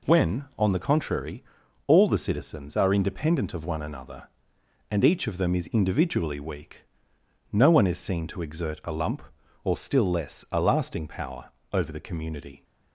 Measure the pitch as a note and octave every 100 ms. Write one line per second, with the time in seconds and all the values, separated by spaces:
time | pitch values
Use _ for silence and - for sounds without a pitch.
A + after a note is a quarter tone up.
0 | - E3 F2 A2+ C#3 - G#2+ F2+ - D#3
1 | - D#2 C#2 B2 _ _ _ _ - E3
2 | G3+ G#2 - D2+ - D2 C#2+ G#2+ F#2+ G2+
3 | G2 - D3+ E3 G2 E2+ D#2+ D#2 D2+ C2+
4 | C2+ C2 - _ _ _ _ _ _ G#2
5 | B2+ F3+ - F2+ F2+ F2+ F2 A2 F#2 G#2+
6 | F3 G#2+ D#2+ D2 D2 D2 - - _ _
7 | _ _ _ _ _ G#2 C#3+ E3 F#2+ E2
8 | - F2 D#2+ - D#2 D#2 D#2+ D2+ - D#2+
9 | E2 C3+ - _ _ _ F#2+ F2 - C#3
10 | F#2+ F2 C#2+ - - E2+ F2+ D3 - F2+
11 | D#2 - C2+ B1+ - _ _ G2 D2+ D2+
12 | - E2+ D#2+ D#2 C#2 C2+ _ _ _